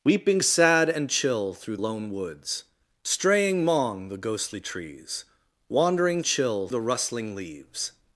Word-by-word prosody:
Weeping 200 -1 +3
sad 165 -2 +6
and 150 -5 -2
chill 110 -10 +1
through 105 +3 -9
lone 110 0 -5
woods. 75 -8 -6 0.4
Straying 190 -2 +3
mong 115 - 0
the 100 - -9
ghostly 110 0 -4
trees. 80 -5 -9 0.4
Wandering 175 0 +2
chill 105 -9 +1
the 125 -2 -2
rustling 120 -3 -2
leaves. 85 -7 -8
120 Hz, 125 wpm, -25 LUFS, 100-165 Hz, 0.4 s, sad